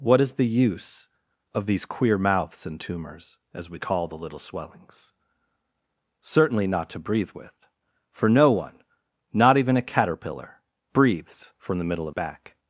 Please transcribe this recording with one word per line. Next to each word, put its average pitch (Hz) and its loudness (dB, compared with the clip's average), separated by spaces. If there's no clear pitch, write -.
What 127 6
is 131 2
the 127 0
use 113 -2
of 101 -4
these 101 0
queer 113 0
mouths 95 -2
and 80 -8
tumors, 82 -12
as 87 -14
we 85 -14
call 87 -2
the 80 -12
little 78 -12
swellings? - -14
Certainly 123 2
not 87 -4
to 82 -10
breathe 101 -4
with, - -20
for - 0
no 139 6
one, 87 -2
not 120 6
even 127 2
a 123 2
Caterpillar, 80 -4
breathes 110 0
from 90 -6
the 87 -4
middle 82 -4
of 76 -12
back. - -10